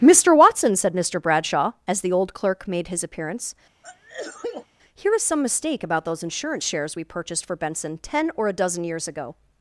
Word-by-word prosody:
"Mister 345 +3 +10
Watson," 315 - +7
said 190 -1 +1
Mister 180 0 -1
Bradshaw, 160 +6 +1
as 185 +2 0
the 180 -2 -2
old 185 +1 0
clerk 190 -1 -3
made 175 -3 -4
his 180 -2 -3
appearance, 165 +7 -8 1.4
"here 405 +2 -1
is 450 - +3
some 315 -5 +1
mistake 270 +1 -1
about 165 -3 -2
those 165 0 -5
Insurance 170 - -5
shares 150 -3 -3
we 165 - -8
purchased 170 0 -6
for 180 - -7
Benson 160 0 -6
ten 300 - -2
or 220 -1 0
a 200 - -1
dozen 180 -2 -2
years 165 -1 -5
ago. 150 -2 -11
180 Hz, 185 wpm, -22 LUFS, 165-235 Hz, 1.4 s, Mister